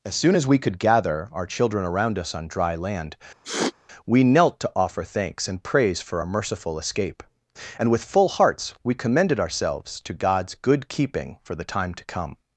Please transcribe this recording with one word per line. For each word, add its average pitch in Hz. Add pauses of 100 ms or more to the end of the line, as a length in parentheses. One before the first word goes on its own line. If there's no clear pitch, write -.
As 101
soon 170
as 156
we 139
could 110
gather 95
our 87
children 104
around 98
us 87
on 82
dry 85
land, 85 (920)
we 123
knelt 139
to -
offer 92
thanks 95
and 95
praise 110
for -
our 82
merciful 95
escape, - (560)
and 117
with 117
full 190
hearts - (100)
we 123
commended 131
ourselves 80
to -
God's 95
good 135
keeping 82
for 90
the 80
time 90
to -
come. 82 (200)